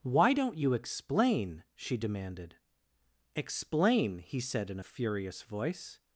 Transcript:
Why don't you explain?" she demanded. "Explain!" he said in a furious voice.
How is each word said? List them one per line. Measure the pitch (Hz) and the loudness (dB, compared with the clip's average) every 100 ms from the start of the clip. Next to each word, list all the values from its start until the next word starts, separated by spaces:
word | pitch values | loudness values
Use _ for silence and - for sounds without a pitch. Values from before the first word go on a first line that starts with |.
Why | 131 135 208 | 2 4 6
don't | 285 262 156 | 4 0 2
you | 139 | 2
explain?" | 120 - - - 151 254 175 92 80 - | 2 -2 -10 -2 2 4 2 -2 -6 -16
she | - - 120 | -14 -4 -2
demanded. | 107 101 95 90 87 - _ _ _ _ _ _ _ - | -2 -2 -4 -8 -12 -16 _ _ _ _ _ _ _ -8
"Explain!" | - - - 151 196 247 113 90 | -6 -8 -2 2 4 4 2 -4
he | - 135 | -6 -6
said | 120 120 98 | -2 -4 -4
in | 95 | -6
a | |
furious | - - 113 104 95 - | -10 -4 -2 -2 -4 -8
voice. | - 104 131 180 - - _ | -8 -4 -4 -6 -14 -18 _